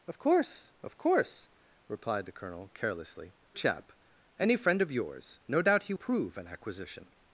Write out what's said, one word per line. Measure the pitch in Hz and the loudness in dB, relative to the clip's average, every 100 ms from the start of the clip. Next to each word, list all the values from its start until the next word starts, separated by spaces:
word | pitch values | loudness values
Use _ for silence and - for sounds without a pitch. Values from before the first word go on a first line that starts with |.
| - | -12
"Of | - | -2
course, | 285 349 - - - _ | 4 4 4 -6 -16 _
of | - - | -14 -2
course," | 320 370 - - - _ _ _ _ | 2 4 2 -6 -16 _ _ _ _
replied | 107 117 104 | -6 -2 -4
the | 92 | -4
colonel | - 95 87 98 | -12 -10 -10 -14
carelessly | - 113 87 80 - 82 _ _ | -4 -4 -4 -10 -14 -16 _ _
"Chap, | - 156 76 - - _ _ _ - | -2 0 -2 -10 -20 _ _ _ 0
any | 208 240 | 2 4
friend | 180 190 | 4 4
of | 180 | 2
yours. | 123 82 65 - - - | 0 -2 -6 -14 -16 0
No | 143 | 2
doubt | 180 202 | 4 4
he | - | 2
prove | 196 - 247 101 98 | -6 0 0 0 -6
an | 87 | -12
acquisition." | 87 110 95 90 - 80 _ _ | -10 -10 -10 -10 -12 -18 _ _